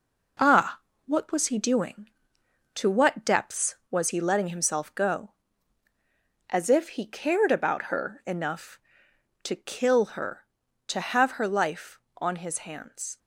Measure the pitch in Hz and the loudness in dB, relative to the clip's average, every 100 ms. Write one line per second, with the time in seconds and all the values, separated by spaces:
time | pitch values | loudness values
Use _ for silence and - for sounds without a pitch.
0 | _ _ _ - 277 226 - - _ _ | _ _ _ 2 6 6 4 -10 _ _
1 | - 311 - 311 - 226 233 254 175 - | -2 -2 0 -2 0 0 2 2 0 -8
2 | 208 _ _ _ _ _ _ - 202 196 | -20 _ _ _ _ _ _ -2 0 4
3 | 277 - - 185 - - - - _ 180 | 2 2 2 2 0 -4 -6 -6 _ -2
4 | 165 175 170 202 180 175 - 156 151 - | -2 -2 0 0 0 -2 -2 -2 -6 -2
5 | 196 156 208 _ _ _ _ _ _ _ | 0 0 -8 _ _ _ _ _ _ _
6 | _ _ _ _ - 185 175 285 339 - | _ _ _ _ -2 -2 4 2 2 -10
7 | 196 - 294 359 415 226 156 - - - | -10 -6 -2 2 2 2 0 -2 -4 -4
8 | - 208 - 175 156 170 - - _ _ | -4 -8 -8 -4 -4 -6 -14 -20 _ _
9 | _ _ _ _ - 180 - - 247 247 | _ _ _ _ -8 -8 -8 -2 4 4
10 | 208 - - - _ _ _ _ - 196 | 2 -4 -8 -8 _ _ _ _ -8 -8
11 | - 247 262 - 208 202 165 170 - - | 0 2 2 2 -2 0 0 -2 -16 -20
12 | _ - 175 175 175 - - 151 - - | _ -4 -4 -4 -6 -8 -8 -14 -14 -12
13 | - - | -12 -12